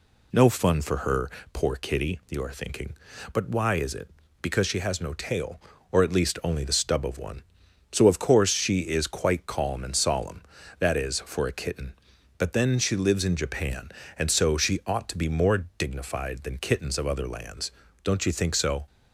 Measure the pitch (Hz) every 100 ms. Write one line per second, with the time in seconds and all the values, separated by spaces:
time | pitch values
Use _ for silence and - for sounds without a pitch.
0 | _ _ _ 110 127 - 90 80 - 67
1 | - 67 64 - - - 71 65 - 71
2 | 76 90 _ 73 65 - 65 67 - -
3 | - - - - 92 113 110 90 67 52
4 | - - _ _ 87 107 95 95 95 92
5 | 78 78 - 101 65 - - - _ 92
6 | 87 92 85 - 87 78 69 73 - 76
7 | 67 62 52 60 - _ _ _ _ -
8 | 110 90 - 120 101 - - 95 78 80
9 | 76 - 98 90 - - 69 65 64 69
10 | - 69 50 - - - - - 87 76
11 | 67 69 - - 67 - - - 65 -
12 | _ _ _ _ 90 113 127 127 - 101
13 | 95 98 92 82 73 - 71 67 - -
14 | - - 80 - 82 76 - 95 - 107
15 | - 85 80 80 92 104 87 _ 73 67
16 | 64 64 67 64 67 65 - 117 73 67
17 | 71 67 62 58 58 53 - - _ _
18 | - 98 - - 85 - 73 71 71 _
19 | _